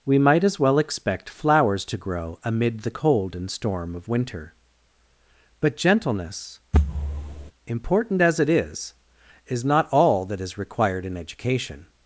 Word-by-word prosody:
We 135 Hz, 0 st, +4 dB
might 145 Hz, +5 st, +6 dB
as 200 Hz, -2 st, +2 dB
well 135 Hz, +1 st, +5 dB
expect 150 Hz, -2 st, -3 dB
flowers 150 Hz, -, +3 dB
to -, -, -6 dB
grow 85 Hz, -3 st, -7 dB
amid 115 Hz, -1 st, -1 dB
the 115 Hz, -, -5 dB
cold 110 Hz, -, +1 dB
and 90 Hz, +2 st, -7 dB
storm 85 Hz, -6 st, -5 dB
of 85 Hz, +5 st, -13 dB
winter. 115 Hz, -10 st, -4 dB, 1.0 s
"But 150 Hz, -1 st, +1 dB
gentleness, 150 Hz, -, 0 dB, 1.1 s
important 185 Hz, -, -1 dB
as 170 Hz, -1 st, +5 dB
it 150 Hz, -1 st, +3 dB
is, 165 Hz, -1 st, 0 dB, 0.5 s
is 125 Hz, 0 st, -4 dB
not 150 Hz, +3 st, +3 dB
all 135 Hz, -, +5 dB
that 100 Hz, -2 st, -7 dB
is 95 Hz, +1 st, -8 dB
required 95 Hz, -2 st, -1 dB
in 90 Hz, -1 st, -7 dB
education. 110 Hz, +10 st, -5 dB
120 Hz, 145 wpm, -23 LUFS, 95-150 Hz, 1.1 s, might